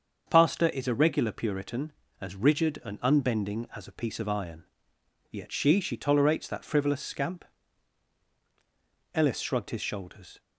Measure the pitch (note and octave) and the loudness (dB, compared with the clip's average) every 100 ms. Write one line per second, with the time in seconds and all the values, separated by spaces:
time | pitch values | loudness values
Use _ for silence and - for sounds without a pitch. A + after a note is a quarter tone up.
0 | _ _ _ E3 E3 - E3 C#3 B2+ A#2 | _ _ _ 6 6 4 0 0 -2 2
1 | D#3+ C#3 A2+ - A2 F#2+ - A#2+ D3+ _ | 2 2 -2 -2 -2 -2 -4 -6 -6 _
2 | _ _ F#2 F#2+ B2 D3 D#3+ C#3+ A2+ G2+ | _ _ -10 2 2 4 -2 -2 -10 -2
3 | B2+ D3 C3 A2 G2+ G#2+ A#2 A2 G2+ - | 2 4 4 0 0 -4 -6 -12 -14 -6
4 | A#2 - G#2 G#2 F2 E2 _ _ _ _ | -6 -2 -2 -2 -4 -10 _ _ _ _
5 | _ _ _ G#2 F#2 - C#3 G3 - A#2 | _ _ _ -12 -8 0 2 2 2 -4
6 | - D3 C#3+ D#3+ - - - D3 C#3+ C#3 | 2 4 4 0 -6 -10 0 0 0 -2
7 | - - C#3+ F3+ - _ _ _ _ _ | -6 -6 -6 -6 -16 _ _ _ _ _
8 | _ _ _ _ _ _ _ _ _ _ | _ _ _ _ _ _ _ _ _ _
9 | _ D#3 D3+ A2 - B2 - A2+ - G2+ | _ 0 0 0 -2 -4 -2 -6 -4 -6
10 | F2+ G#2+ F#2 - _ | -8 -14 -20 -20 _